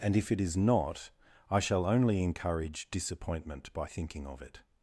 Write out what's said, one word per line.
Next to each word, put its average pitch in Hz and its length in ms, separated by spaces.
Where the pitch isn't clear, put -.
And 104 140
if 107 160
it 98 100
is 87 160
not 98 540
I 101 100
shall 95 260
only 110 380
encourage 82 680
disappointment 78 800
by 78 140
thinking 78 420
of 67 140
it." 62 200